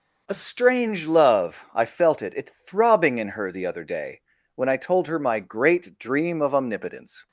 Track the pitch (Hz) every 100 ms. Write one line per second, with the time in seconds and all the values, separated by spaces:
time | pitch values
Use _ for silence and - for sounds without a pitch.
0 | _ _ - 202 - - 247 254 233 196
1 | 156 160 143 107 85 - - - 117 -
2 | 165 143 98 120 - _ - 190 233 214
3 | 160 120 104 110 95 92 90 85 80 85
4 | 69 71 _ _ _ - 131 131 - 180
5 | 151 160 135 110 90 110 143 180 135 _
6 | 113 135 170 165 143 139 127 98 90 64
7 | 62 - -